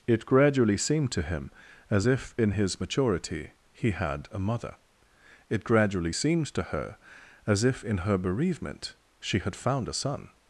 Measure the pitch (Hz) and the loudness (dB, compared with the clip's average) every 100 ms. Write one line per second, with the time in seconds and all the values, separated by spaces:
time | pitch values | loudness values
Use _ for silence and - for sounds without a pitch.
0 | - 113 - 131 147 135 110 98 - 151 | 2 0 4 4 6 4 4 2 0 0
1 | 139 - 76 80 67 - - - _ 104 | 0 -2 -2 -4 -6 -16 -20 -20 _ 2
2 | 110 131 - - 107 101 95 - 92 - | 2 0 -2 0 2 2 0 -2 -4 0
3 | 131 87 - 80 - _ _ - 123 85 | 0 0 -4 -10 -10 _ _ -4 -2 -2
4 | 85 71 71 101 95 117 - - _ _ | -4 -4 -8 -6 -4 -4 -8 -14 _ _
5 | _ _ - - _ 107 - 113 104 98 | _ _ -20 -20 _ -6 4 4 4 2
6 | 85 - 143 165 147 - 87 78 53 - | -2 0 0 0 0 -4 -4 -6 -6 -12
7 | - - - - - 101 123 127 - 101 | -20 -20 -20 -10 0 2 2 0 -4 -2
8 | 95 95 90 95 180 156 78 - - - | 0 0 0 -2 -2 -4 -8 -10 -14 -16
9 | _ _ - 101 101 - 120 135 87 - | _ _ -4 -2 -2 -4 -4 -2 -4 -4
10 | 131 143 - _ | -6 -6 -12 _